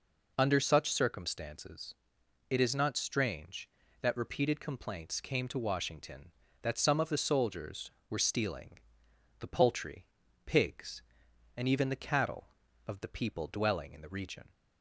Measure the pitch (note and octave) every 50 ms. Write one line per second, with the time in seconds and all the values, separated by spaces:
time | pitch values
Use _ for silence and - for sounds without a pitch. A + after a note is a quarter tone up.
0 | _ _ _ _ _ _ _ - C3 C#3 C#3 C#3 - - D3+ D3 - - - -
1 | C3+ A#2 - - F2 - - - D#2+ D2 D2+ - - - E2 - - - - _
2 | _ _ _ _ _ _ _ _ _ _ C3+ B2+ B2+ A#2 B2+ C#3 C#3+ D3 - -
3 | - - - C#3 C3+ A#2+ G#2+ D2 D#2 F2 - - - _ _ _ _ _ _ _
4 | - B2 - A#2+ A#2 - - - C#3+ C#3+ D3+ - - - C#3 - - - G2+ E2+
5 | D#2+ - - - - - C3+ B2+ B2+ B2+ - C3+ A#2 G#2+ F#2+ F2 - - D#2+ D2+
6 | - - C#2 C#2 - - _ _ _ _ _ _ - A#2 A#2+ - - D3+ D3 D3+
7 | D#3+ D#3 D#3 C#3 - - D3+ C3+ B2 G#2+ - E2+ D2+ - - - - - _ _
8 | _ _ G#2+ G#2 - - - B2+ G#2+ F#2+ C#2+ C2 - - - - - - - _
9 | _ _ _ _ _ _ _ _ - - - - B2+ B2 - - - D2 - -
10 | - _ _ _ _ _ _ _ _ - - D3 G#2 - - - - - - -
11 | - _ _ _ - _ _ _ _ - - - B2 C3 C3+ C3 C#3 C3 C3+ -
12 | - - D3 C#3+ B2 F#2 - - - - _ _ _ _ _ _ _ - G#2 G2
13 | - - - - B2 G#2+ - - D#2 D2+ - G#2 G#2+ G#2+ G2+ E2 D2 - - -
14 | D#2 - F#2 G2 G2 - - - - - _ _ _ _ _ _